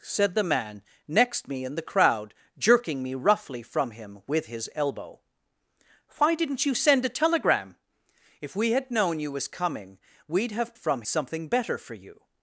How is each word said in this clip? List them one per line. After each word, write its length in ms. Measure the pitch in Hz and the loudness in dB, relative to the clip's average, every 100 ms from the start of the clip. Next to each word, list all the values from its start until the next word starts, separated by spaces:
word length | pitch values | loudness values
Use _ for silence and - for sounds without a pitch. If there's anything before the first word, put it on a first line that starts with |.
said 300 | - - 202 | -6 0 0
the 100 | 196 | 2
man 380 | 185 139 107 104 _ _ - | 0 0 -2 -12 _ _ -2
next 400 | 170 247 - - | 2 2 -2 -6
me 160 | 135 | -6
in 120 | 131 | -4
the 120 | 151 - | -6 -2
crowd, 460 | 196 160 113 107 - _ - | 4 4 4 -6 -16 _ -2
jerking 460 | 202 240 202 139 | 4 4 4 -6
me 100 | 131 | -4
roughly 480 | 131 151 208 - 127 | 0 2 2 0 -10
from 300 | 117 160 127 | -4 -2 -2
him 320 | 110 104 101 | -6 -14 -14
with 220 | - 156 156 | -2 -2 -2
his 200 | 117 110 | -8 -6
elbow,' 480 | 151 143 107 87 85 _ _ _ _ _ _ _ _ _ - | -2 -2 -2 -12 -14 _ _ _ _ _ _ _ _ _ 0
why 160 | 302 | 2
didn't 320 | 330 302 277 | 2 -2 0
you 80 | 285 | 0
send 320 | 262 302 269 | 2 4 4
a 40 | 240 | 2
telegram? 680 | - 320 320 196 120 98 - _ _ _ _ _ _ | 0 2 4 4 2 0 -18 _ _ _ _ _ _
If 140 | 143 | -8
we 160 | 190 233 | -2 2
had 180 | 240 269 | 0 0
known 300 | 233 185 160 | 0 0 0
you 120 | 147 | -4
was 160 | 139 - | -4 -8
coming, 520 | - 175 127 95 98 _ _ - | -4 -2 -2 -10 -18 _ _ -4
we'd 260 | 170 233 | -2 -2
have 200 | 208 233 | -4 -6
from 300 | _ 160 131 107 | _ -2 -2 0
something 400 | 160 135 160 156 | -4 -2 -8 0
better 320 | 247 233 127 | 0 0 -6
for 160 | - | -6
you. 280 | 110 95 85 _ _ | -14 -14 -20 _ _